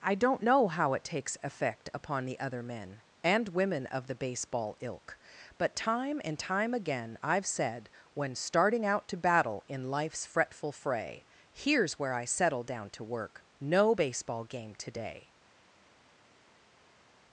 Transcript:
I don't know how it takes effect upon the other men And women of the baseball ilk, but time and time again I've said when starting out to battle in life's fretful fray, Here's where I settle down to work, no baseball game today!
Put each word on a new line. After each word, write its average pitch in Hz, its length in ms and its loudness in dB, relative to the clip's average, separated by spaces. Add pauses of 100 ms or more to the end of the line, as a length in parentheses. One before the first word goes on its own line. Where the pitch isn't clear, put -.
I 190 120 2
don't 240 260 2
know 240 260 6
how 156 280 2
it - 80 -2
takes - 400 -6
effect 131 500 -2
upon 135 320 -4
the 131 140 -8
other 127 240 -4
men 110 380 -10 (220)
And 202 260 4
women 175 380 0
of 127 200 -4
the 135 80 -4
baseball 120 640 -4
ilk, - 380 -10 (400)
but - 160 0
time 262 480 0
and 151 160 -4
time 214 340 0
again 127 480 -4
I've 175 260 2
said 120 440 -4 (220)
when 135 240 -4
starting 208 500 2
out 202 220 0
to 190 80 -4
battle 170 500 4
in 131 240 -6
life's 151 340 -2
fretful - 500 0
fray, 107 520 -4 (260)
Here's 269 480 2
where 135 140 0
I 120 140 -2
settle 143 360 2
down 117 280 -8
to - 140 -12
work, 110 420 -8 (120)
no 190 360 4
baseball 127 520 0
game 113 300 -10
today! 110 600 -10 (2000)